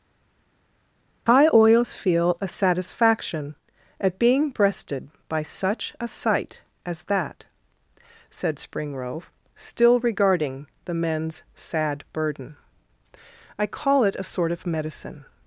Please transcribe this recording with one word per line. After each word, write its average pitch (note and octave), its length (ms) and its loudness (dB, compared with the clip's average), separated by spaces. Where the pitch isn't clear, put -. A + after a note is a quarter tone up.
'I C#4+ 200 6
always A3+ 480 4
feel E3+ 440 2
a G3 80 -4
satisfaction F3+ 1080 0
at F#3+ 200 -2
being C4+ 320 2
breasted D3 580 -2
by D#3+ 140 -2
such - 580 -6
a A#3 80 -6
sight - 540 -4
as F3 180 -8
that,' F3 420 -4
said D#3 280 -4
Springrove, C#3+ 640 -8
still A#3+ 460 2
regarding F3+ 640 0
the F3 100 -4
men's D#3+ 480 -2
sad D3+ 560 -4
burden. D3+ 460 -4
'I G#3 100 0
call C#4 360 0
it G3 140 2
a F#3+ 80 -6
sort E3+ 260 -2
of E3+ 160 -6
medicine. D#3 580 -6